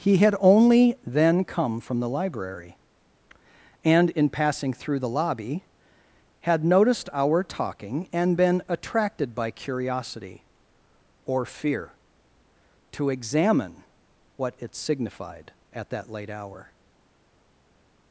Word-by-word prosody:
He 200 -1 +4
had 205 +2 +5
only 235 +5 +7
then 160 +8 +3
come 125 -12 -3
from 120 0 -4
the 120 0 -2
library; 95 - -6 1.0
and, 165 +2 +5
in 150 -3 +2
passing 150 -3 -1
through 140 +3 -4
the 130 -2 -4
lobby, 140 - -3 0.8
had 165 -2 0
noticed 205 +8 +4
our 145 +5 +2
talking 150 - -7
and 175 +1 0
been 180 0 +3
attracted 175 - -3
by 115 -2 -3
curiosity, 125 -7 -7 0.8
or 130 -1 -2
fear, 150 +2 -5 1.0
to 145 -1 -2
examine 135 - 0 0.5
what - - -4
it - - -12
signified, 135 -8 -6 0.2
at - - -10
that - - -8
late 105 -1 -11
hour. 105 -2 -13
150 Hz, 115 wpm, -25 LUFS, 120-180 Hz, 1.0 s, only